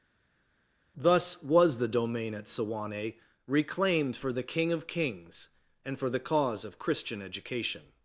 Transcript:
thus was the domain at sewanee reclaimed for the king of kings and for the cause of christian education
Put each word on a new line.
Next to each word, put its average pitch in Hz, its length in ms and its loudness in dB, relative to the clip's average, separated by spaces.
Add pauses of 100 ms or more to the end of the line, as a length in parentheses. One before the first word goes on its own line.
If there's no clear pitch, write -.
(960)
thus 170 440 4
was 156 360 6
the 117 120 2
domain 117 440 0
at 104 120 -8
sewanee 107 720 -4 (300)
reclaimed 151 680 2
for 131 160 -2
the 120 120 -2
king 165 280 0
of 165 160 -4
kings 117 640 -6 (340)
and 135 160 -6
for 131 100 0
the 123 100 0
cause 127 440 0
of 104 140 -12
christian 117 440 -2
education 101 680 -6 (160)